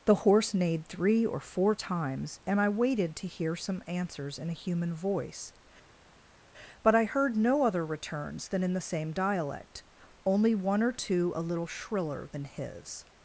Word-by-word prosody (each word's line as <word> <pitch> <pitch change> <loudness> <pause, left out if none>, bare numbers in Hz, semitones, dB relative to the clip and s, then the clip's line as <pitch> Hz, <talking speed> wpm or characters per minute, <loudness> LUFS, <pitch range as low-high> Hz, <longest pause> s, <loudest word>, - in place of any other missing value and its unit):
The 210 - +8
horse 210 +2 +5
neighed 165 -4 0
three 220 +5 +3
or - - -2
four 205 +3 +1
times, 160 -8 -4
and 200 +1 +3
I 205 0 +5
waited 205 -6 +1
to 190 - -6
hear 165 -2 -3
some 185 +2 -5
answers 165 -5 -6
in 165 - -6
a 165 -3 -6
human 170 -2 -2
voice, 195 +4 -4 1.3
but 220 0 +7
I 225 0 +6
heard 275 0 +1
no 260 +6 +4
other 180 -8 +2
returns 155 -1 -7
than 190 -2 0
in 185 0 0
the 185 - -2
same 160 -2 -4
dialect, 185 -5 -3 0.4
only 210 +4 +5
one 200 +1 +1
or 240 +2 +3
two 175 -7 0
a 160 - -3
little 170 0 -3
shriller 175 - -4
than 145 -1 -8
his. 140 - -10
185 Hz, 170 wpm, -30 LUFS, 165-210 Hz, 1.3 s, The